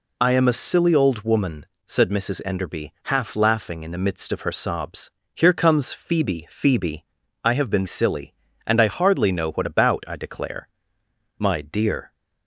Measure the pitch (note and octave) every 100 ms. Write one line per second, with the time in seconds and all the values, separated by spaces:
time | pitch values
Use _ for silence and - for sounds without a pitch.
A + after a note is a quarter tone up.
0 | _ _ B2 B2+ B2+ A#2+ - F3 F3 D#3
1 | C#3 A2 G#2+ A2 F#2 D#2 - _ - -
2 | G#2 G2+ - F#2 F#2+ F#2 E2+ E2 D2+ _
3 | - C3+ A#2 G#2+ A2 A2+ - E2 D#2+ F2
4 | G2 - - G2 F2 - G2+ E2+ D#2 -
5 | - _ _ - E3+ F3 E3+ D#3 C3 -
6 | - E3 G2+ E2+ - - C#3+ B2 F2 D#2
7 | _ _ _ _ A#2+ B2+ B2+ G2 F#2+ -
8 | A2+ D2+ D2 _ _ _ - A2+ G#2+ -
9 | F#3 E3 G#2 F2 D#2+ - - F#2 A#2+ F#2
10 | - E2 D#2 - - - - _ _ _
11 | _ _ _ _ G#2 E2 D2 G#2 A2 D2
12 | - _ _ _